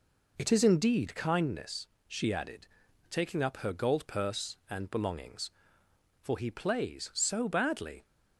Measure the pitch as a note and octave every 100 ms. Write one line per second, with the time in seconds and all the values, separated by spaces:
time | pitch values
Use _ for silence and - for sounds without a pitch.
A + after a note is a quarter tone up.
0 | _ _ _ - - A3+ A3+ E3+ A3+ A#3
1 | G#2 - D#3+ F3 D#3 E2 C2 - - _
2 | _ - A2+ F2+ C#2+ - - - _ _
3 | _ - E3+ E3+ C#3 - A2 F2 A#2+ D3+
4 | - G#2 G2+ G#2 - - - G2 F#2+ A2+
5 | G2+ E2 B1 - - _ _ _ _ _
6 | _ _ - B2 A#2 - F3+ A#3+ A#2 C#2
7 | - - - G3+ A#3+ E3+ C#4 D#4 D#2 C#2
8 | _ _ _